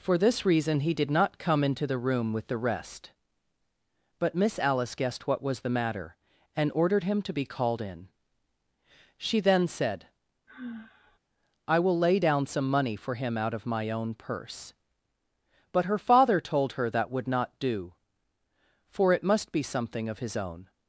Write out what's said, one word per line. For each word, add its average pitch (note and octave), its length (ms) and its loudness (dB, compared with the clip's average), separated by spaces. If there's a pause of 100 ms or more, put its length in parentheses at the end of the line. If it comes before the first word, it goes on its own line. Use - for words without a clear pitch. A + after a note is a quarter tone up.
For F3+ 160 2
this G#3 300 2
reason D#3 320 4
he D3+ 160 0
did C#3+ 160 0
not E3+ 260 2
come D3+ 260 2
into C#3 220 0
the C3 140 -2
room A#2 340 0
with A2 140 -4
the B2 100 -4
rest. A2 540 -4 (1040)
But - 160 0
Miss G3 240 0
Alice B2+ 380 0
guessed - 340 -4
what C3+ 160 -2
was C3+ 180 -4
the B2 160 -2
matter, G#2 380 -4 (400)
and D3+ 160 0
ordered F3+ 320 2
him G3+ 200 0
to F#3 100 -8
be C#3+ 120 -2
called A#2 360 -2
in. F#2 260 -10 (1080)
She - 240 -2
then F3+ 260 4
said, A2+ 400 -4 (1600)
"I D#3+ 120 2
will F3 200 2
lay F3 200 4
down D3 300 2
some C3+ 220 -2
money C3+ 260 0
for A#2+ 200 -6
him A#2 220 -4
out A2 160 -2
of A2 120 -8
my A2 240 -4
own A2+ 240 -4
purse"; - 600 -10 (1000)
but F3+ 100 2
her G3 140 -2
father B3 420 6
told C#3+ 340 -2
her A#2+ 160 -2
that A2 220 0
would B2+ 160 -4
not B2+ 320 -2
do, G#2 360 -4 (920)
for F#3+ 240 2
it F3+ 100 4
must G3+ 300 0
be D3 120 0
something A#2 440 -4
of A2 120 -6
his A#2 180 -6
own. F#2 320 -6 (180)